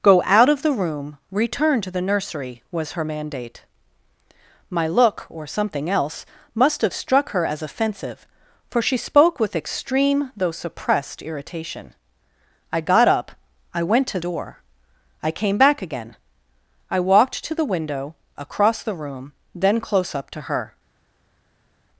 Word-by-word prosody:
"Go 190 -3 +8
out 230 +7 +7
of 295 -2 +2
the 310 -2 +3
room; 150 - -4
return 235 +8 +1
to 185 -1 -7
the 180 0 -2
nursery," 175 -11 -3
was 160 -3 -4
her 160 -4 -3
mandate. 150 -6 -7 1.0
My 165 -2 -1
look 220 +6 +3
or 155 -2 -10
something 175 -3 -3
else 155 -6 -1 0.3
must 270 +6 +3
have 220 -6 +1
struck 275 +2 +2
her 175 -4 0
as 150 0 -3
offensive, 205 +7 -5 0.4
for 235 - 0
she 255 +2 +1
spoke 295 +5 +5
with 215 -5 0
extreme 275 - 0
though 180 -5 -1
suppressed 165 -4 -3
irritation. 160 - -8 0.8
I - - +1
got - - +5
up, - - +2 0.4
I 170 - 0
went 240 +9 +3
to 185 - -2
door; 175 0 -6 0.6
I - - 0
came 200 +4 -1
back 275 +1 +6
again; 120 -10 -8 0.7
I 185 - 0
walked 195 +7 +4
to 320 - -4
the 320 - 0
window, 155 - -4 0.2
across 205 +10 +1
the 215 -4 -4
room, 140 -2 -9 0.2
then 195 +5 +2
close 190 -8 -1
up 140 - -7
to - - -8
her. - - -4
185 Hz, 150 wpm, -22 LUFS, 155-230 Hz, 1.0 s, Go